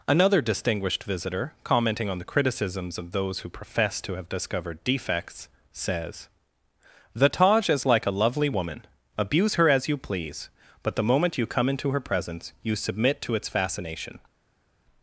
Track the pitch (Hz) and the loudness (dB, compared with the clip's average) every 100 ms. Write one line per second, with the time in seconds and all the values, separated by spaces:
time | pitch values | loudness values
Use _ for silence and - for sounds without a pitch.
0 | - 151 190 190 113 101 123 104 95 - | 2 4 6 4 2 0 0 0 0 -2
1 | - 92 90 90 135 _ - 127 117 107 | -4 -4 -2 -4 -6 _ 0 2 2 -2
2 | 104 90 87 143 135 - 98 92 90 - | -4 -4 -2 0 0 -2 -4 -4 -6 -8
3 | 87 98 95 92 90 - - - 107 - | -6 -2 -2 -4 -8 -12 -6 0 0 -2
4 | - 90 87 92 - 95 87 80 - 131 | -6 -8 -6 -6 -4 -4 -4 -6 -2 -2
5 | - 87 - - - _ _ - - 87 | -2 -4 -4 -18 -20 _ _ -8 -4 -4
6 | 82 - - _ _ _ _ _ _ _ | -6 -12 -20 _ _ _ _ _ _ _
7 | _ 113 139 - 185 220 202 143 135 117 | _ 2 2 6 6 6 2 0 4 4
8 | - 95 113 135 147 107 85 73 - _ | 4 2 2 2 0 0 -2 -6 -14 _
9 | _ - 98 151 208 170 160 135 139 147 | _ -4 0 2 2 4 4 4 2 -4
10 | - 92 82 - - _ - _ 107 - | -2 -4 -4 -10 -16 _ -20 _ -4 0
11 | 110 135 175 - 113 - 127 135 143 139 | 2 4 2 0 0 0 0 0 -2 -2
12 | - 95 85 85 - _ 110 107 - 101 | -2 -2 -2 -8 -12 _ -4 -2 -2 2
13 | 123 143 - 110 - 101 92 - 85 82 | 0 0 -2 -4 -2 -2 -2 -4 -8 -8
14 | - - _ _ _ _ _ _ _ _ | -10 -14 _ _ _ _ _ _ _ _